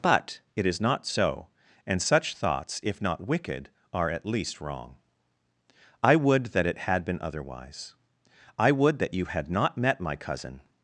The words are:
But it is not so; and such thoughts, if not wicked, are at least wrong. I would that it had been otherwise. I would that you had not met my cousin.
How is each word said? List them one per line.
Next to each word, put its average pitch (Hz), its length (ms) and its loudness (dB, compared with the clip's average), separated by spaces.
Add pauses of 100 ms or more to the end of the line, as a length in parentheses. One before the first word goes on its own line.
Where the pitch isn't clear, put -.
But - 380 2 (160)
it 101 100 0
is 90 160 0
not 117 240 0
so; 76 420 -2 (380)
and 92 160 -2
such 160 340 0
thoughts, 73 480 -4
if 101 180 -4
not 92 260 -4
wicked, 76 420 -6 (220)
are 85 180 0
at 82 160 -6
least 107 340 -6
wrong. 67 360 -10 (1040)
I 135 140 8
would 135 300 4
that 92 200 2
it 87 120 0
had 92 260 0
been 90 160 -4
otherwise. 67 720 -10 (640)
I 120 140 6
would 143 260 4
that 90 160 -2
you 92 120 0
had 76 240 -4
not 101 260 0
met 123 240 0
my 76 160 -4
cousin. 67 460 -8 (220)